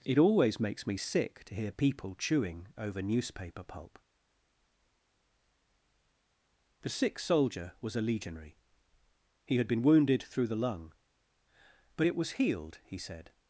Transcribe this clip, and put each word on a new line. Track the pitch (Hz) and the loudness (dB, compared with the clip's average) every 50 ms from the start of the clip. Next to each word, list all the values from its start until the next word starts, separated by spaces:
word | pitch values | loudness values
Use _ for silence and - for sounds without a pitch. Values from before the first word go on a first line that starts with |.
| - | 0
It | - 127 | 4 6
always | 139 160 202 220 202 135 110 104 - | 6 6 8 6 6 4 4 4 0
makes | 113 101 - - - | -2 -2 -2 -4 -4
me | 113 101 | -4 -4
sick | 92 - - - 180 131 - _ - - | -4 -6 -2 -2 -2 -2 -2 _ -16 -16
to | - 101 | -10 -8
hear | 95 110 104 | -6 -6 -6
people | - - 139 139 139 - - 95 92 | -2 2 2 2 2 0 -10 -10 -8
chewing | - - - 160 147 110 90 85 85 90 101 - | -8 -2 0 0 0 0 -2 -6 -10 -14 -16 -12
over | - 110 104 92 98 | -8 -8 -6 -4 -4
newspaper | 95 101 110 123 120 - - - 95 87 - - 87 | -2 0 0 0 0 -2 -10 -10 -12 -10 -12 -14 -14
pulp. | - - - 76 - _ - _ _ _ _ _ _ _ _ _ _ _ _ _ _ _ _ _ _ _ _ _ _ _ _ _ _ _ _ _ _ _ _ _ _ _ _ _ _ _ _ _ _ _ _ _ _ _ _ _ _ _ _ _ _ _ _ | -12 -14 -14 -14 -16 _ -20 _ _ _ _ _ _ _ _ _ _ _ _ _ _ _ _ _ _ _ _ _ _ _ _ _ _ _ _ _ _ _ _ _ _ _ _ _ _ _ _ _ _ _ _ _ _ _ _ _ _ _ _ _ _ _ _
The | - 123 | -10 -8
sick | - - 262 233 - - | -2 -2 -2 -2 -2 -6
soldier | - - 175 156 139 120 - 90 87 87 - _ | -2 2 4 4 4 2 0 -6 -10 -12 -12 _
was | - 110 107 | -8 -6 -4
a | 117 | -2
legionary. | 107 113 117 104 - 90 82 80 78 76 - _ _ _ _ _ _ _ _ _ _ _ _ _ _ _ _ _ _ | 0 0 -2 -2 -4 -10 -12 -12 -14 -18 -20 _ _ _ _ _ _ _ _ _ _ _ _ _ _ _ _ _ _
He | - 131 123 | -2 0 0
had | 123 | 2
been | - 120 113 | 2 0 2
wounded | 120 143 156 156 147 139 131 110 | 6 8 8 8 8 6 2 0
through | - - - 131 123 | 0 -4 -2 -2 -2
the | 107 113 | 0 0
lung. | 110 117 127 104 82 80 82 _ _ _ _ _ _ _ _ _ _ _ _ _ _ - - _ _ _ _ _ | -2 -2 -2 -4 -6 -10 -16 _ _ _ _ _ _ _ _ _ _ _ _ _ _ -20 -20 _ _ _ _ _
But | - 156 | 0 0
it | 170 - | 0 0
was | 170 160 - | -2 -4 -4
healed, | - - 269 202 117 85 76 80 - - _ | -2 0 0 0 0 -2 -6 -12 -14 -18 _
he | _ 98 | _ -12
said. | 90 - - 87 82 82 - _ _ _ | -10 -10 -12 -12 -14 -14 -20 _ _ _